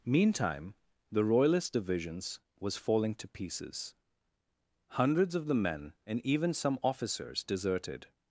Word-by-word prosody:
Meantime 120 - +3 0.4
the 105 0 +3
Royalist 145 +11 +5
divisions 90 -5 -3 0.2
was 100 0 -3
falling 110 0 +1
to 115 - -12
pieces 90 -5 -7 0.9
hundreds 170 +8 +3
of 170 -3 -1
the 150 - +1
men 80 - -1
and 110 +2 -2
even 155 +5 +2
some 140 -3 0
officers 130 -3 -1
deserted. 95 -1 -3
110 Hz, 125 wpm, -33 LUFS, 95-145 Hz, 0.9 s, Royalist